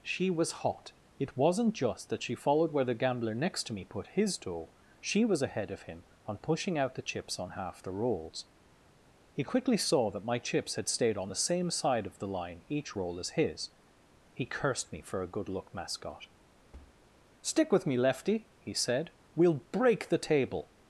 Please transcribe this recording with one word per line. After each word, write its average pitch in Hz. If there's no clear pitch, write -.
She -
was 165
hot. -
It -
wasn't 185
just 107
that 107
she 123
followed 151
where 143
the 123
gambler 117
next 147
to 120
me 95
put -
his 190
dough 85
she 214
was 185
ahead 107
of 95
him 87
on 107
pushing 165
out 135
the 131
chips -
on 90
half 90
the 98
rolls. 95
He 143
quickly 254
saw 123
that 95
my 120
chips -
had 104
stayed 113
on 98
the 95
same 175
side 123
of 113
the 107
line 87
each 147
roll 90
as 87
his. -
He 127
cursed -
me 80
for 98
a 90
good 98
luck 95
mascot. -
"Stick -
with 190
me, 131
Lefty," 135
he 101
said. 131
"We'll 165
break 226
the 165
table!" 117